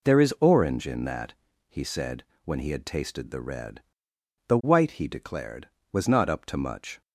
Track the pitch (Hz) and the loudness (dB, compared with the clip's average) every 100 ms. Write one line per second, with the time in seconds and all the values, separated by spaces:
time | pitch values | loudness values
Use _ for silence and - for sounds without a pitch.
0 | - 139 143 - 160 160 78 62 69 60 | 6 6 6 4 6 6 4 -2 -4 -6
1 | 65 62 57 _ _ _ _ 73 67 - | -4 -6 -10 _ _ _ _ -8 -6 -6
2 | 64 62 _ _ - 71 69 71 - 80 | -6 -8 _ _ -6 -4 -4 -6 -6 -6
3 | 69 - 58 65 62 64 57 55 _ _ | -6 -8 -10 -10 -8 -10 -12 -16 _ _
4 | _ _ _ _ - 120 123 165 156 - | _ _ _ _ 0 0 4 4 2 -2
5 | 76 - - 82 57 57 - _ _ 98 | -8 -8 -10 -10 -8 -14 -16 _ _ -2
6 | 104 127 87 78 - 73 67 50 - - | 2 2 2 -2 -4 -6 -4 -8 -14 -18
7 | _ | _